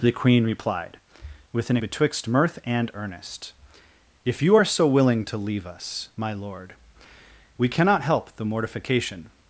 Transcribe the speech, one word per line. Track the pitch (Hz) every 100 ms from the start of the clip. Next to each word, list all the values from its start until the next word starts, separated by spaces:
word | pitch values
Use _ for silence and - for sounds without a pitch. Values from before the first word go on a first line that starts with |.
The | 117
Queen | 117 131 120
replied, | 113 104 113 90 85 - _ - - - _
with | 117 -
an | 123
betwixt | 110 - 151 - -
mirth | 127 165 -
and | - 120 117
earnest, | 101 104 87 - - - _ - - _ _ _ _
"If | 123 113
you | 156
are | 214
so | 190 - 160
willing | 135 131 113 104
to | 107
leave | 101 104 87
us, | 85 - - - -
my | 110
lord, | 104 101 92 92 - - _ - - - - _ -
we | 123
cannot | - 180 190
help | 135 135 - -
the | 107
mortification. | 110 110 107 - 127 - 92 78 _